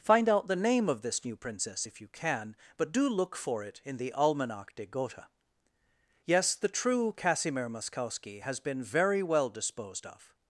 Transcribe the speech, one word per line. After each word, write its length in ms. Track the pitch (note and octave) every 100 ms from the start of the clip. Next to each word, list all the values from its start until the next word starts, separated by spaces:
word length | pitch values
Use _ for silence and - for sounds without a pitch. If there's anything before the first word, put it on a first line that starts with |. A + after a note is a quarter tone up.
Find 260 | - A3+ A3+
out 200 | G3+ -
the 80 |
name 340 | F#3 G#3+ B3 G3+
of 140 | A#2
this 200 | A#2 -
new 120 | B2
princess 540 | A2 B2 G2+ A2 F#2+
if 140 | A2+ -
you 80 | G#2
can, 480 | - E3 B2+ G#2+ A2 - -
but 140 | D#3+
do 180 | A3+ C#4+
look 260 | G3+ F#3
for 280 | - - A2+
it 180 | G#2 -
in 140 | C#3 C3
the 160 | B2+
Almanach 600 | C3 D3+ D3 B2 G#2 G2
de 100 | -
Gotha. 420 | G2 C3 C3 - - _ _ _ _ _ _ _ _ _
Yes, 300 | - F3 F3+
the 140 | - G3+
true 460 | - B3 B3 A3+
Casimir 540 | - F3+ D3+ E3 C3 A#2+
Moskowski 760 | A2+ - - A#2+ - G#2+ G2+
has 200 | C3 C3
been 240 | D3 C3
very 380 | A2 D3 F#3+ G3
well 260 | F3+ D#3 C3
disposed 580 | G#2+ - - G2+ F#2 F#2+
of. 300 | E2 - _